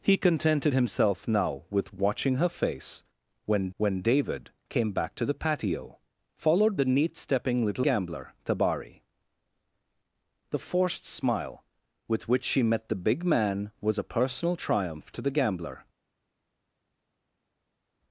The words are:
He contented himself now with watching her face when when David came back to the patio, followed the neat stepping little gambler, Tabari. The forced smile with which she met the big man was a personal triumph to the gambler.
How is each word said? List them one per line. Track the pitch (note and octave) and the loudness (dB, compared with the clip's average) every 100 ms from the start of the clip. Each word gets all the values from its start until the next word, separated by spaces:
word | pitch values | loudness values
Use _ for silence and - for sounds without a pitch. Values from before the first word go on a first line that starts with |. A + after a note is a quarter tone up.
He | - G3 | 2 4
contented | F3+ E3 D#3 D3+ D3 | 4 4 2 2 2
himself | C3+ B2 - G#2+ F#2+ - | 2 0 2 2 2 0
now | G#2+ F2 C#2+ D#2+ | 2 0 -2 -2
with | G2+ - | -2 -2
watching | F#2 G2 G#2 C#3 C3 | 0 0 2 0 0
her | E3+ | -2
face | - F#2 C#2+ - - _ _ _ _ | 0 -4 -2 -10 -12 _ _ _ _
when | - G#2 F#2+ | -2 0 0
when | - G#2+ F#2+ | -2 0 0
David | G2+ C#3 G2+ C#2 - _ _ | 2 0 0 -6 -8 _ _
came | C3 A2 | -2 0
back | F#2 E2 - | -2 -4 -4
to | |
the | A#2+ | -4
patio, | C#3 D#3+ D3+ G#2 D2+ B1 - _ _ _ _ | -2 -4 -2 -2 -4 -6 -18 _ _ _ _
followed | D#3 F3+ G#3+ F#3 | 0 4 2 2
the | C3 | 2
neat | C3 D#3+ - | 2 0 -4
stepping | - C3 - B2 | -2 -2 0 0
little | G#2+ G2+ | 0 2
gambler, | C3+ A#2 F2 D2 C2+ _ | 2 0 -2 -6 -10 _
Tabari. | - G2 F#2+ D#2 A#1 - _ _ _ _ _ _ _ _ _ _ _ _ _ _ _ | -4 0 2 0 -6 -18 _ _ _ _ _ _ _ _ _ _ _ _ _ _ _
The | C#3+ | -6
forced | - F3+ F3+ - | -2 0 0 -2
smile | - - C3 G#2 C#2+ A#1 _ _ _ _ - | -8 -4 -2 0 -4 -12 _ _ _ _ -4
with | A2+ - | -2 2
which | B2+ | 0
she | - C#3 | 2 0
met | A#2 A2+ - | 2 0 -2
the | |
big | G2+ F#2+ D3+ | -2 0 0
man | F3 C#3 G#2 G2 G#2 _ | 2 2 2 -2 -6 _
was | G#2 G#2 | -2 -2
a | |
personal | - A#2 B2+ - E3+ | -2 0 0 0 -4
triumph | F3 - A2+ F#2 D#2 - | -4 -2 0 0 -6 -10
to | - | -6
the | C3 | -2
gambler. | C#3 A#2+ F2+ D#2 B1+ - _ _ _ _ _ _ _ _ _ _ _ _ _ _ _ _ _ _ _ _ _ _ | 0 0 -2 -6 -10 -18 _ _ _ _ _ _ _ _ _ _ _ _ _ _ _ _ _ _ _ _ _ _